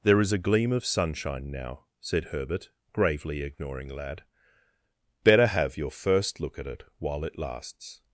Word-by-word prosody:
There 105 -1 +8
is 105 0 +3
a 105 - +2
gleam 110 +6 +3
of 125 -1 +1
sunshine 70 -6 -2
now," 65 -1 -9
said - - -2
Herbert, 65 - -6 0.2
gravely 75 -1 0
ignoring 70 -1 -8
lad. 70 0 -9 1.0
Better 110 +3 +10
have 105 -5 +1
your - - -4
first 95 0 +1
look - - -6
at - - -8
it - - -10 0.2
while 75 0 -4
it 80 - -7
lasts.' 60 -6 -9
75 Hz, 160 wpm, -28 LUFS, 70-100 Hz, 1.0 s, Better